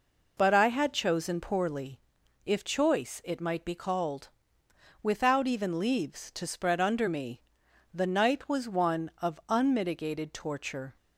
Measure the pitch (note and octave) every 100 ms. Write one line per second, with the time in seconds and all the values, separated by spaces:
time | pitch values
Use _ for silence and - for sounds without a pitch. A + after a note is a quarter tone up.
0 | _ _ _ - G3 G3+ A3+ A#3+ D4 -
1 | G3+ E3 D#3+ F3 - G3 F3 C#3+ C3+ C3
2 | _ _ _ _ - G3+ - - D4+ C4
3 | B2 - - E3+ E3+ E3+ F3 E3+ - F#3
4 | E3 C#3 - _ _ _ _ _ - _
5 | G#3+ G#3 B3+ C4+ C4 A#3+ G3 E3 A3 B3+
6 | C#3+ - - - F3 - F3+ F3 F#3+ A3+
7 | G#3+ D3+ B2+ B2 _ _ _ _ _ E3
8 | F#3 F#3 A3+ C#4 - C#4+ A#3 F#3 E3+ E3
9 | D#3+ _ F3 D#3+ - A3+ C4+ B3 F3+ E3
10 | D#3 D3+ D#3 - D#3 C#3+ - C#3 C3 -
11 | _